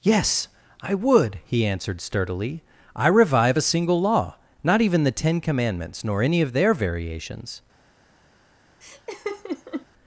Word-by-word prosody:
"Yes, 215 Hz, +2 st, +3 dB, 0.3 s
I 200 Hz, -, -2 dB
would," 195 Hz, -, +3 dB
he 120 Hz, -2 st, 0 dB
answered 95 Hz, -3 st, -4 dB
sturdily. 100 Hz, -, -5 dB, 0.3 s
"I -, -, -2 dB
revive 155 Hz, -, +5 dB
a 155 Hz, -, +2 dB
single 170 Hz, +1 st, +1 dB
law, 215 Hz, +4 st, 0 dB, 0.3 s
not 215 Hz, -, +3 dB
even 175 Hz, -8 st, +3 dB
the 135 Hz, -, +3 dB
Ten 160 Hz, +7 st, -1 dB
Commandments, 115 Hz, -, -4 dB
nor 105 Hz, 0 st, -2 dB
any 165 Hz, +6 st, +2 dB
of 140 Hz, -6 st, -1 dB
their 195 Hz, -, +4 dB
variations. 85 Hz, -, -7 dB
130 Hz, 125 wpm, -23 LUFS, -, 0.3 s, revive